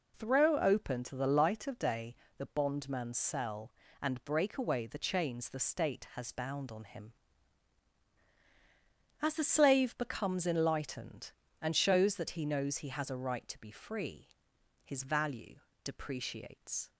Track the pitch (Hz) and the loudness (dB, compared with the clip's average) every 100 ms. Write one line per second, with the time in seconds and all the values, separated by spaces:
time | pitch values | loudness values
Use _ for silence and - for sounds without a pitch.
0 | _ - 220 269 311 302 196 208 - 123 | _ -10 2 6 6 6 4 4 2 -4
1 | 127 131 135 147 160 220 - 247 139 113 | -4 -2 2 6 4 2 -6 -2 -2 -2
2 | 113 - _ _ 135 - 143 143 139 131 | -8 -14 _ _ -6 0 0 -2 -4 -4
3 | 120 117 - 143 117 107 113 _ - - | -4 -2 -2 -2 -4 -6 -10 _ -20 -6
4 | 139 131 - 156 202 - 208 127 113 - | -4 -4 -2 -2 0 -4 -2 -2 -2 -6
5 | - 190 156 120 - 135 - - 160 120 | -2 0 0 -2 -6 -2 -2 0 -2 -2
6 | - - 120 - 127 143 131 110 104 107 | -10 -10 -8 -6 -6 -4 -6 -10 -10 -12
7 | 107 _ _ _ _ _ _ _ _ _ | -14 _ _ _ _ _ _ _ _ _
8 | _ _ _ _ _ _ _ _ _ _ | _ _ _ _ _ _ _ _ _ _
9 | _ _ 311 302 - - 285 269 262 - | _ _ 0 4 6 8 8 8 2 -2
10 | 233 - 196 185 175 165 160 156 151 - | -6 -2 -2 0 0 2 2 2 -4 -10
11 | 107 - - _ _ _ 156 - - 185 | -12 -14 -16 _ _ _ -2 0 4 4
12 | 196 202 160 - 147 143 139 - 143 143 | 4 2 -4 -4 -2 0 0 -4 -6 -6
13 | 135 127 131 123 - - 107 - - 220 | -6 -4 -4 -4 -6 -14 -14 -16 -8 -6
14 | 143 78 - _ _ _ _ _ _ 135 | -6 -8 -20 _ _ _ _ _ _ -6
15 | 135 151 151 123 - - _ _ - - | -2 0 0 -4 -12 -20 _ _ -8 -8
16 | - 131 - 113 - - - - - | -8 -6 -6 -8 -12 -16 -8 -8 -8